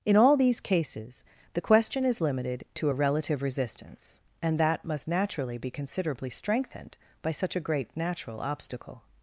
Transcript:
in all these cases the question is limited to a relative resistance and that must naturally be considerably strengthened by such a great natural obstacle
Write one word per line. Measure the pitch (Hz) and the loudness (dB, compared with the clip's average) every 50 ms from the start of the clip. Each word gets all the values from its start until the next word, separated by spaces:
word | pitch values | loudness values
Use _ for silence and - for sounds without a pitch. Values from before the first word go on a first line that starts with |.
| _ | _
in | 208 202 | 6 6
all | 208 233 269 294 | 8 8 8 6
these | 262 262 254 240 - | 6 4 4 2 0
cases | - - 190 175 156 - - - 110 120 - - - _ - _ - _ _ | 0 2 2 2 2 0 -4 -6 -6 -10 -14 -16 -18 _ -20 _ -20 _ _
the | 180 | -6
question | - - 214 226 220 - - 269 262 | 4 6 6 6 6 2 -2 0 0
is | 254 233 - | 0 2 2
limited | 170 147 135 131 127 127 123 127 - _ _ | 0 0 0 0 -2 -4 -4 -6 -8 _ _
to | - 156 | -2 0
a | 147 131 | 0 2
relative | 131 143 139 143 156 151 - 151 131 | 2 2 2 2 0 0 0 -2 0
resistance | 139 139 131 139 127 113 - - - 82 - - - - - - _ _ _ _ | 0 -2 0 0 -2 -2 -4 -10 -12 -14 -16 -14 -12 -12 -12 -12 _ _ _ _
and | - 165 160 151 | -2 0 2 2
that | 160 156 160 - - | 2 2 2 -2 -4
must | 165 156 147 - | -4 -4 -4 -2
naturally | 160 170 180 202 196 - - 135 123 120 | -2 0 0 0 -2 -2 -4 -4 -4 -6
be | 117 120 127 | -6 -6 -6
considerably | - - 143 135 - - 175 165 135 - 139 127 | -6 -6 -6 -4 -2 -2 -2 -2 -4 -4 -4 -4
strengthened | - - - - 214 254 262 - - - - - - _ _ _ _ _ | -4 -2 0 0 0 0 -2 -4 -10 -14 -14 -14 -18 _ _ _ _ _
by | - 160 | -4 -2
such | 160 - 190 170 - | -2 0 -2 -2 -2
a | 180 | -4
great | 147 - 156 143 123 _ _ | -2 0 -2 -2 -2 _ _
natural | 160 165 175 175 - - - 113 110 | -4 -4 -4 -4 -6 -8 -10 -8 -6
obstacle | - 135 147 - - - 123 120 - - - 117 _ _ _ _ | -4 -4 -6 -6 -6 -10 -10 -10 -10 -14 -16 -16 _ _ _ _